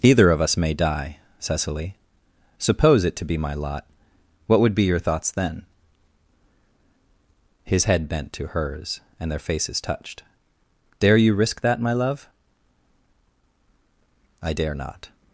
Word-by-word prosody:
Either 120 -7 +9
of 80 - +2
us 80 - +2
may 80 -2 0
die, 75 -2 -2 0.2
Cecily. 80 +6 -4 0.6
Suppose 145 -11 +5
it 85 - -1
to - - -6
be 85 - -2
my 75 -2 -4
lot, 70 0 -7 0.6
what 115 - +6
would 115 -3 +4
be 105 - +3
your 90 -3 +2
thoughts 80 +2 -1
then?" 95 -4 -5 2.0
His 90 -1 +2
head 85 -6 +1
bent 75 -3 -6
to - - -8
hers, - - -5 0.2
and 80 -1 -5
their 75 - -4
faces 80 -2 -2
touched. - - -8 0.8
"Dare 105 +2 +7
you 110 -1 +6
risk 110 +3 0
that, 120 -1 +1
my 120 0 0
love?" 130 +3 -2 2.1
"I - - -3
dare 80 -2 -3
not." 70 -2 -12
85 Hz, 140 wpm, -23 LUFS, 80-110 Hz, 2.1 s, Either